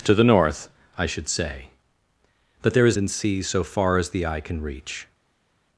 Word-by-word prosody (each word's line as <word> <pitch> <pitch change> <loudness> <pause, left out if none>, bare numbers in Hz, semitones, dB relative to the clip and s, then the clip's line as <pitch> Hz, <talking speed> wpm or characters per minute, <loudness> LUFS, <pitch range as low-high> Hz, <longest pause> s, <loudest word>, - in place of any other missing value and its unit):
"To 105 - +6
the 115 - +6
north, 90 -11 +4 0.3
I - - -1
should - - -6
say. 65 +1 -4 0.9
But - - +2
there 125 -1 +5
is 115 -3 +4
and 100 0 -1
sea 100 -1 -2
so 90 0 -1
far 95 -3 0
as 90 -1 -1
the 90 -3 -3
eye 80 -1 -4
can 80 +1 -8
reach." 70 -4 -10
90 Hz, 185 wpm, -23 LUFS, 80-105 Hz, 0.9 s, To